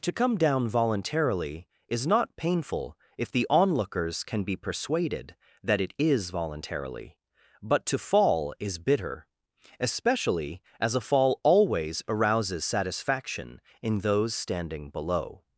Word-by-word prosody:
To 175 - -1
come 245 +4 +2
down 140 - +3
voluntarily 110 - 0 0.2
is 120 +4 -2
not 225 +6 +3
painful 170 -2 -3 0.2
if - - -3
the 120 -2 +2
onlookers 130 - +2
can 105 -3 -3
be 95 0 -3
persuaded 160 - -3 0.3
that 105 - +2
it 95 - -2
is 135 - +2
voluntarily, 75 -6 -7 0.4
but - - +1
to - - +1
fall 75 -3 +3
is 100 -4 -4
bitter, 140 +11 -1 0.5
especially 110 - 0 0.2
as 115 +2 +1
a 130 - +2
fall 130 +1 +3
always 85 - +4
arouses 105 -6 +1
satisfaction - - -2 0.2
in 110 -2 -1
those 105 +2 +1
standing 80 -7 -5
below. 85 +5 -4
110 Hz, 125 wpm, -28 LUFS, 85-145 Hz, 0.5 s, always